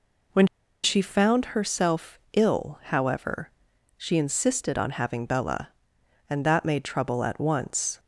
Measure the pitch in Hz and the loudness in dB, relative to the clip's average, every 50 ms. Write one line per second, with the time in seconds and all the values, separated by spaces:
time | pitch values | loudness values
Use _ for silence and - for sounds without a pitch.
0 | _ _ _ _ _ _ _ 190 190 190 _ _ _ _ _ _ - - - 202 | _ _ _ _ _ _ _ 4 4 4 _ _ _ _ _ _ -4 0 0 0
1 | 185 - - 196 202 214 233 254 254 - - 220 202 - - - 185 170 165 160 | -2 0 2 2 4 4 4 2 0 -2 -4 -4 -2 -2 -2 0 0 0 0 -2
2 | - - - - _ _ - 202 220 202 139 - - - 147 - - - - 135 | -4 -14 -20 -20 _ _ 2 2 4 4 2 0 -2 -6 -14 -16 -8 -2 -2 0
3 | 131 127 131 - - - - - 156 - _ _ _ _ _ _ _ _ _ _ | 0 0 -2 -4 -6 -8 -8 -8 -10 -14 _ _ _ _ _ _ _ _ _ _
4 | - - 180 165 147 143 - - - 254 254 - - - 139 - 104 123 139 - | -4 0 2 2 2 2 -2 2 2 2 0 0 -4 -2 -2 -2 -2 -2 -2 -4
5 | 123 - - 117 120 - 131 131 117 76 64 - - - _ _ _ _ _ _ | -4 -4 -4 -6 -4 -2 -2 -2 0 -2 -4 -6 -6 -12 _ _ _ _ _ _
6 | _ _ _ _ _ _ 143 143 135 156 156 170 - 175 151 139 - - - 143 | _ _ _ _ _ _ -4 0 2 2 2 2 2 0 -2 -2 -4 -4 -4 -4
7 | 131 131 123 123 120 123 - - 143 156 156 131 - - - - - - - - | -2 0 0 0 0 -2 -2 -2 -2 0 0 -2 -2 -4 -6 -4 -4 -4 -8 -8
8 | _ | _